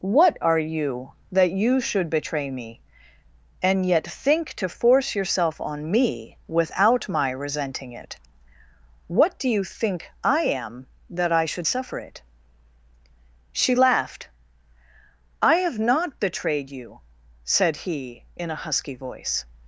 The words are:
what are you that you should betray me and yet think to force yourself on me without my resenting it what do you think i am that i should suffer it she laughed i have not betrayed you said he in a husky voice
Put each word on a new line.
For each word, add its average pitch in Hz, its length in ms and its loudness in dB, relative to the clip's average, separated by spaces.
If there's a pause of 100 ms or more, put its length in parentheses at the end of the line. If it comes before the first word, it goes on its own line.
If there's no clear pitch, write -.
what 247 380 4
are 165 160 4
you 151 540 -2 (200)
that 185 200 4
you 226 280 2
should 185 300 -2
betray 151 400 -2
me 117 320 -8 (800)
and 190 240 2
yet 175 220 2
think 311 480 0
to 190 120 -4
force 254 460 2
yourself 180 480 -2
on 151 300 -4
me 165 460 0 (100)
without 190 600 2
my 151 220 0
resenting 139 640 -6
it 127 240 -14 (920)
what 220 300 2
do - 100 -4
you 214 160 2
think 190 460 -6 (140)
i 262 220 2
am 127 420 -4 (240)
that 175 200 0
i 165 140 4
should 165 220 -6
suffer 202 340 -4
it - 240 -14 (1300)
she - 240 0
laughed 233 540 2 (1120)
i 277 140 6
have 320 240 -2
not 277 400 0
betrayed 151 500 -2
you 120 300 -14 (420)
said 170 320 2
he 131 480 -6 (140)
in 170 140 -6
a 156 40 -4
husky 147 400 -6
voice - 500 -8 (220)